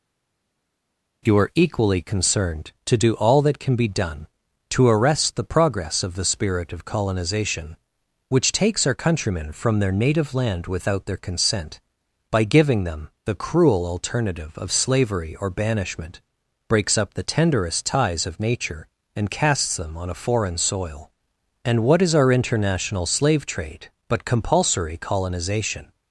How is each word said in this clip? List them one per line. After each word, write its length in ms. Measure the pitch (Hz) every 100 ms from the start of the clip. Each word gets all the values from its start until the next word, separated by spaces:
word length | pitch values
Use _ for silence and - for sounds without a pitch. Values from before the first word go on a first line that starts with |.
| _ _ _ _ _ _ _ _ _ _ _ _ 113
You 120 | 101
are 140 | 98
equally 480 | - 170 - 107 92
concerned 680 | - 98 85 113 90 80 - _
to 140 | - 120
do 160 | 117
all 260 | - 107 143
that 160 | 147 143
can 180 | - 117
be 120 | 117
done, 400 | 95 87 76 80 _ _ _ _
to 180 | - 127
arrest 460 | 107 131 151 - -
the 140 | 110
progress 540 | 160 160 101 78 -
of 120 | 98 87
the 100 | 87
spirit 480 | - 104 90 85
of 100 | 85
colonization, 960 | - 110 101 92 87 107 104 - 78 80 _ _ _ _ _
which 240 | 131 -
takes 340 | - 208 202 143
our 60 |
countrymen 580 | 120 160 165 - 87 73
from 280 | - 120 107
their 120 | 98
native 420 | 95 123 156 147
land 340 | 131 123 87 85
without 400 | 92 107 101 -
their 100 | 92
consent, 640 | - 87 - 107 78 - _ _ _ _ _
by 140 | 113 110
giving 400 | 147 147 110 90
them 240 | 78 78 _ -
the 100 | -
cruel 500 | - 160 165 95 87
alternative 720 | 90 - 123 110 82 78 -
of 140 | 95
slavery 640 | - - 131 117 95 80 -
or 80 | 98
banishment, 720 | 90 107 110 90 - 85 - _ _ _ _ _
breaks 280 | 110 101 -
up 180 | 101 -
the 80 |
tenderest 600 | - - 170 131 85 - -
ties 400 | 135 113 85 -
of 140 | -
nature 480 | 110 120 - 78 - _ _
and 160 | - 104
casts 460 | - 151 143 - -
them 200 | 80 80
on 140 | 90
a 100 | 85
foreign 380 | - 120 98 87
soil. 520 | - 98 87 73 - _ _ _ _ _
And 180 | 123 117
what 200 | 113 175
is 120 | 185
our 160 | 156 131
international 760 | 127 - 113 101 92 - 98 87
slave 400 | - 143 156 -
trade, 420 | - 80 - - _ _
but 200 | 113 -
compulsory 720 | 117 - 165 180 - 80 82
colonization. 960 | - 98 92 90 85 107 104 - - _ _